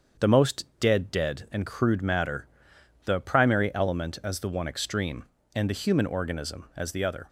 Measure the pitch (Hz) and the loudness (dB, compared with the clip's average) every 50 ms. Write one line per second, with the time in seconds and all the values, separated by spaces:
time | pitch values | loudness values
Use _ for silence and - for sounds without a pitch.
0 | _ _ _ _ - 104 113 131 143 135 - - - _ _ _ - 113 107 98 | _ _ _ _ 4 6 6 6 6 4 0 -8 -14 _ _ _ 2 4 4 4
1 | 87 101 - 92 78 76 71 65 - - - 104 95 - - - 123 117 110 95 | 0 -2 -2 -2 -2 -2 -4 -6 -10 -6 -6 -6 -6 -6 -2 0 2 2 2 2
2 | 95 95 92 90 85 78 73 67 - _ _ _ _ _ - - _ _ _ _ | 0 0 0 0 0 -2 -4 -8 -10 _ _ _ _ _ -20 -20 _ _ _ _
3 | _ - 98 90 - - - 135 127 123 113 101 104 101 - 98 98 92 87 87 | _ -2 -2 -2 -2 0 4 4 6 6 6 4 2 0 0 0 0 0 0 -2
4 | 82 82 82 - - 104 92 - - 98 87 90 85 76 71 - - - - 107 | -4 -6 -8 -8 -8 -8 -6 -4 -4 -4 -4 -2 -4 -4 -6 -6 -6 -4 -2 -2
5 | 95 82 69 58 - _ _ _ _ _ _ 107 104 98 98 - - 202 196 151 | -2 -2 -4 -8 -12 _ _ _ _ _ _ -2 0 0 -2 -2 0 0 2 2
6 | 104 - - 92 90 82 85 80 71 - - 90 - - _ 87 87 87 - 95 | 0 -2 -2 -4 -4 -4 -6 -6 -6 -8 -10 -12 -16 -16 _ -8 -8 -6 -4 -2
7 | 95 95 87 - - - | -2 -2 -4 -6 -14 -16